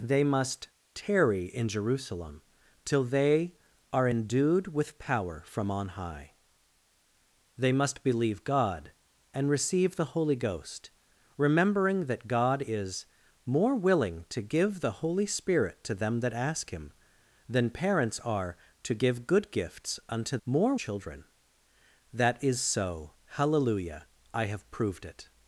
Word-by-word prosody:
They 140 +4 +4
must 135 -2 +1 0.3
"tarry 110 - +3
in 115 +5 -3
Jerusalem 105 - -3 0.4
till 140 -2 +3
they 145 +6 +3 0.4
are 130 -1 +4
endued 130 - +2
with 150 0 -2
power 90 - -3
from 105 0 -4
on 100 0 -3
high." 80 -6 -11 1.2
They 130 +1 +3
must 140 +1 +1
believe 115 -5 0
God 110 - 0 0.4
and 135 +2 0
receive 180 +7 +2
the 165 -5 -2
Holy 155 -4 +2
Ghost, 95 - -6 0.5
remembering 190 +6 +4
that 120 -3 -5
God 125 +3 +2
is 100 -5 -5 0.4
"more 205 - +3
willing 170 - +2
to - - -4
give 175 - +1
the 165 - -3
Holy 175 +6 +1
Spirit 195 -4 0
to 110 - -4
them 110 +3 -1
that 125 +1 -1
ask 160 +1 -3
Him 75 -5 -11 0.6
than 120 0 +2
parents 160 - 0
are 95 -7 -3 0.3
to 125 - -1
give 120 0 +1
good 200 +4 +3
gifts - - -4
unto 115 +4 -3
more 205 - +3
children." 100 - -6 0.9
That 120 +3 +2
is 130 -2 +2
so. 90 - -1 0.2
Hallelujah! 115 - +1 0.3
I 115 -2 0
have 105 -1 -8
proved 100 -8 -3
it. - - -15
125 Hz, 135 wpm, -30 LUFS, 105-150 Hz, 1.2 s, They